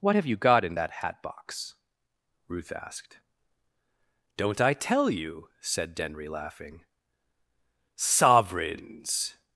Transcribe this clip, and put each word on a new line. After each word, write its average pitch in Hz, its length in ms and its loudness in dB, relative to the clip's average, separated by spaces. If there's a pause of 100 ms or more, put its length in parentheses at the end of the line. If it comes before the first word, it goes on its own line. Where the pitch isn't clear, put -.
"What 202 140 2
have 190 100 2
you 117 100 0
got 117 280 6
in 85 120 -6
that 82 180 -4
hat - 300 -8
box?" - 540 -14 (720)
Ruth 87 240 -8
asked. - 480 -14 (1160)
"Don't 101 240 0
I 131 120 4
tell 262 360 0
you?" 80 400 -6 (100)
said 82 360 -6
Denry, 76 340 -6
laughing. 76 560 -12 (1080)
"Sovereigns!" - 1400 2 (180)